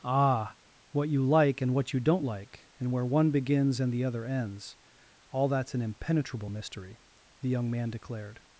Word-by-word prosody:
"Ah 125 Hz, -4 st, +2 dB, 0.4 s
what 145 Hz, +1 st, 0 dB
you 140 Hz, -2 st, +2 dB
like 145 Hz, -3 st, +5 dB
and 125 Hz, -1 st, +1 dB
what 135 Hz, 0 st, 0 dB
you 130 Hz, -, +1 dB
don't 160 Hz, +6 st, +3 dB
like, 105 Hz, -7 st, -7 dB
and 125 Hz, 0 st, -3 dB
where 125 Hz, 0 st, 0 dB
one 155 Hz, +5 st, +4 dB
begins 140 Hz, -1 st, +2 dB
and 125 Hz, -2 st, +1 dB
the 120 Hz, +1 st, -1 dB
other 120 Hz, -3 st, -3 dB
ends 110 Hz, -7 st, -5 dB, 0.6 s
all 135 Hz, +1 st, +2 dB
that's 135 Hz, -1 st, -2 dB
an 125 Hz, -, -1 dB
impenetrable 120 Hz, -1 st, -3 dB
mystery!" 100 Hz, -2 st, -10 dB, 0.4 s
the 130 Hz, -, -3 dB
young 120 Hz, -2 st, 0 dB
man 120 Hz, 0 st, -2 dB
declared. 110 Hz, -2 st, -10 dB
125 Hz, 180 wpm, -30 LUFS, 115-140 Hz, 0.6 s, like